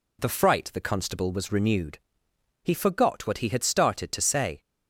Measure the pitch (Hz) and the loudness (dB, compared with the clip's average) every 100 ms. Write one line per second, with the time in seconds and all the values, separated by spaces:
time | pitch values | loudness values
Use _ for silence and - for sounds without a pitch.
0 | _ _ 127 - 190 127 - 95 - 98 | _ _ -4 4 4 4 0 -8 -4 -4
1 | - 95 92 92 - 101 107 104 78 - | -4 -2 -2 -2 -2 2 2 2 -2 -10
2 | _ _ _ _ _ _ - 170 202 180 | _ _ _ _ _ _ -4 0 0 2
3 | 247 - - 101 113 127 - - 147 98 | 0 2 -6 -2 -2 -2 0 2 2 0
4 | 87 - - 143 110 71 _ _ | -8 -2 -2 0 -4 -6 _ _